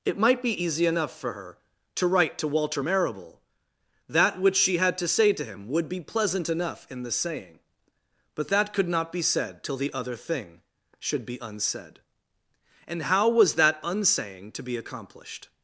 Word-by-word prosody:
It - - -1
might 240 +4 +4
be 225 -8 -1
easy 170 -1 +1
enough 165 -2 0
for - - -6
her - - -14 0.4
to 180 - +2
write 180 -2 +3
to 155 - -1
Walter 150 -1 -1
Marrable. 155 - -2 0.7
That 185 - +3
which 195 -1 +4
she 185 -2 +5
had 185 0 +2
to 175 - -2
say 210 +4 +5
to - - -5
him 100 -1 -13
would 165 +2 0
be 180 0 -5
pleasant 190 -1 -1
enough 170 +1 -3
in 125 -1 -9
the 120 - -8
saying. 100 - -3 0.8
But 150 - -4
that 205 +1 +2
could 195 -3 0
not 165 -1 -1
be 175 - -4
said - - 0
till 135 -2 -4
the 140 +2 -3
other 125 -2 -5
thing 115 - -6 0.4
should - - -3
be 120 +1 -8
unsaid. 105 -3 -3 0.9
And 170 -1 -6
how 195 +7 +4
was 225 -7 +5
that 155 0 +5
unsaying 170 - +1
to - - -7
be 125 -1 -5
accomplished? 115 - -12
165 Hz, 185 wpm, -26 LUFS, 125-185 Hz, 0.9 s, she